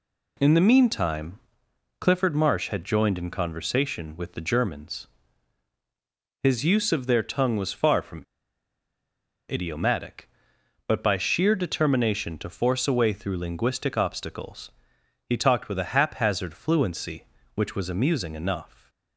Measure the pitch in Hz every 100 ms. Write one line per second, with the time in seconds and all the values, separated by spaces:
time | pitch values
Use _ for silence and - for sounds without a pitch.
0 | _ _ _ _ 143 160 196 262 247 -
1 | 87 78 78 98 _ _ _ _ _ _
2 | - 180 185 147 156 95 - 98 85 107
3 | 107 87 87 90 85 80 - 127 143 -
4 | 80 80 87 - 80 120 113 73 76 -
5 | - _ _ _ _ _ _ _ _ _
6 | _ _ _ _ 135 120 147 214 - 147
7 | 123 120 - - 131 110 95 - 156 110
8 | - 80 - _ _ _ _ _ _ _
9 | _ _ _ _ - 120 85 78 107 104
10 | 85 - - _ _ _ _ _ - 110
11 | 107 98 - - 190 202 180 - 151 131
12 | 113 101 - 82 87 - 123 127 - 123
13 | 113 101 101 92 87 85 120 - 139 -
14 | 92 - 82 - - - - _ _ _
15 | _ _ _ 120 135 123 - 92 90 135
16 | 151 - 110 95 87 - - 165 104 82
17 | - 80 _ _ _ - 104 98 90 90
18 | 143 151 85 78 87 87 - _ _ _
19 | _